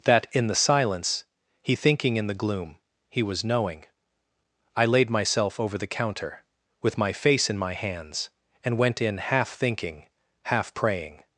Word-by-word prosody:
that 120 -3 +6
in 125 -4 +2
the 105 - -1
silence 110 - +3 0.4
he 130 - +1
thinking 140 -4 +3
in 105 -1 -1
the 100 - -2
gloom 95 -6 -5 0.3
he 120 - 0
was 95 -5 -2
knowing? 110 -9 -1 0.9
I 115 - +5
laid 125 +1 +5
myself 105 -1 +1
over 105 -3 -2
the 105 - -6
counter, 110 -1 -5 0.4
with - - 0
my - - +1
face 140 -3 +4
in 110 - -2
my 95 -1 -3
hands, 85 -7 -5 0.3
and 120 -2 -1
went 125 -1 +2
in 105 -3 0
half 130 +4 +1
thinking, 85 - -3 0.4
half - - -1
praying. - - -2
110 Hz, 165 wpm, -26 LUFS, 95-125 Hz, 0.9 s, that